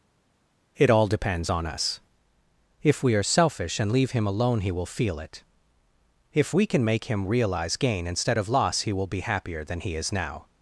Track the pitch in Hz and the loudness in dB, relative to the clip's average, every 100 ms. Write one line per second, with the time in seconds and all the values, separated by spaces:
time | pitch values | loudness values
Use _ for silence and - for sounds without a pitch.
0 | _ _ _ _ _ _ _ - 135 110 | _ _ _ _ _ _ _ 2 6 6
1 | 107 107 - 87 - 85 82 - - - | 4 0 -2 -2 -2 -2 -4 -4 -6 -6
2 | _ _ _ _ _ _ _ _ 156 - | _ _ _ _ _ _ _ _ 0 2
3 | 131 107 98 - 165 - 85 - 104 127 | 2 2 2 4 2 0 -6 -2 0 2
4 | 131 123 104 101 123 117 95 87 87 - | 2 0 0 0 0 0 -2 -4 -6 -2
5 | 113 76 78 - _ _ _ _ _ _ | -2 -2 -10 -18 _ _ _ _ _ _
6 | _ _ _ 156 139 165 214 160 110 113 | _ _ _ 0 2 2 2 2 2 0
7 | - 104 95 120 110 87 85 - 131 98 | 0 -4 0 0 0 -2 -4 -2 0 0
8 | 87 87 - 113 101 131 98 - 113 95 | -4 -4 -2 -2 0 2 2 0 -2 -2
9 | 95 95 101 98 - 80 78 87 101 80 | -2 -4 -4 -4 -4 -10 -8 -6 -6 -6
10 | 80 98 78 85 - _ | -4 -4 -4 -10 -16 _